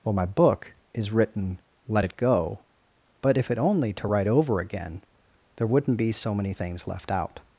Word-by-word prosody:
Well, 110 - -1
my 95 -2 +1
book 95 +3 +3 0.2
is 110 -3 -4
written 100 -4 0 0.3
let 105 -2 +2
it 95 - -4
go, - - +1 0.6
but 135 0 +4
if 125 -1 0
it 120 - 0
only 155 - +2
to 105 - -6
write 105 -1 +2
over 120 - +3
again 90 0 -8 0.5
there 115 - -1
wouldn't 130 -1 +3
be 115 0 +1
so 110 0 -2
many 100 -1 -2
things 90 -2 -7
left 95 0 -8
out. - - -3
105 Hz, 190 wpm, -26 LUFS, 95-115 Hz, 0.6 s, but